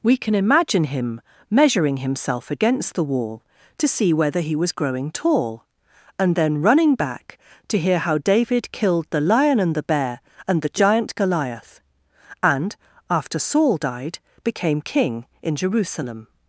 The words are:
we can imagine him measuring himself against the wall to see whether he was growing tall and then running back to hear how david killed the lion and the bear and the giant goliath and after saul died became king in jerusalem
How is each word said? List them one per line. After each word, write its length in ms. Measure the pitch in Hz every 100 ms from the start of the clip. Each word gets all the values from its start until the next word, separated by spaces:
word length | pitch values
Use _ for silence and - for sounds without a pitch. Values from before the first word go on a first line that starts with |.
we 140 | 220 254
can 160 | -
imagine 520 | 208 196 285 339 190
him 360 | 147 135 123 113 _ _ _
measuring 480 | 214 294 - 151 135
himself 520 | 127 135 - 123 -
against 460 | 147 220 254 -
the 80 | -
wall 400 | 147 131 110 113 _ _ _ -
to 100 | 294
see 260 | - 196
whether 280 | 156 151 165
he 140 | 156
was 160 | 151 180
growing 400 | - 143 127 143
tall 540 | - 339 269 117 113 _ _ _ _ - -
and 180 | 190
then 260 | 170 156 151
running 340 | 170 294 320
back 420 | 262 135 123 - - - - -
to 100 | 202
hear 220 | 165 180
how 180 | 180 156
david 540 | 196 208 240 247 -
killed 340 | - 202 170 156
the 100 | 156
lion 380 | 156 233 294 254
and 160 | 175
the 80 | 151
bear 380 | - 151 131 120 _ - -
and 160 | 170
the 60 | 151
giant 440 | - 202 226 -
goliath 680 | - 190 170 131 117 - - _ _ _ _ - -
and 340 | 175 135 147 - _ - _
after 280 | 170 - 151
saul 400 | - 294 302 165
died 400 | 135 123 139 - _ _
became 380 | 233 - 170 151
king 460 | - 294 175 117 120 _
in 160 | - 147
jerusalem 720 | 185 226 185 - 127 113 110 _